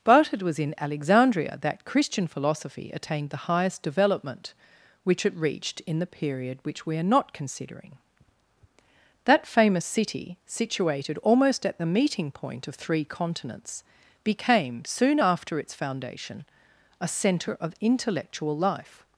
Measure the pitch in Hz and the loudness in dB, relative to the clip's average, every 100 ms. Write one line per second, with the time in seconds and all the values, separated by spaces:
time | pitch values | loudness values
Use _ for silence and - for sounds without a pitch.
0 | - 269 311 226 180 156 147 - 147 147 | 8 8 6 -2 -2 -2 -4 -4 -6 -4
1 | 147 214 262 185 139 135 151 - - 269 | 6 6 6 2 -4 -4 -6 -6 -2 0
2 | 294 - 170 - 143 156 139 - - - | 0 -2 -4 0 -2 -2 -6 -12 -12 -12
3 | - 151 143 131 - 175 185 - 160 143 | -6 -6 -6 -8 -2 0 0 -4 -4 2
4 | 202 175 143 120 - _ _ _ _ _ | 2 2 -4 -12 -16 _ _ _ _ _
5 | 185 180 208 180 156 - - - - 160 | 0 2 0 0 -4 -2 -8 -10 -4 -4
6 | 180 - 151 131 127 131 156 - - 160 | -4 -6 -6 -4 -8 -8 -10 -8 -6 -2
7 | 185 269 - - 139 - - - - 135 | 2 2 0 -10 -10 -10 -14 -14 -20 -20
8 | _ _ _ _ _ _ _ _ _ _ | _ _ _ _ _ _ _ _ _ _
9 | _ _ - 285 - - 214 175 - - | _ _ 4 4 6 4 6 4 0 -2
10 | 208 - - 180 _ - 226 - 170 139 | -2 -6 -12 -16 _ -6 -4 0 0 0
11 | 139 147 214 240 269 - 190 - 165 196 | -6 -2 4 6 4 2 -4 -4 0 2
12 | 294 - 147 - 135 123 - - - 160 | 2 0 -6 -8 -10 -8 -12 -10 -2 -2
13 | 151 - 170 170 123 - - - _ _ | -2 -4 -4 -4 -8 -12 -12 -14 _ _
14 | _ _ 214 208 - 233 131 120 - - | _ _ -4 -2 2 2 2 -8 -10 0
15 | 254 294 190 175 - 156 - - 143 131 | 2 4 4 2 -2 -6 -6 -6 -6 -4
16 | 127 - - 107 - _ _ _ _ _ | -8 -10 -12 -14 -16 _ _ _ _ _
17 | - - 202 175 - - 160 - 220 247 | -6 0 2 2 -2 -6 -8 -2 2 2
18 | - 160 - - 151 151 190 156 - - | 2 -4 -6 -6 -4 0 0 -2 -10 -20
19 | _ | _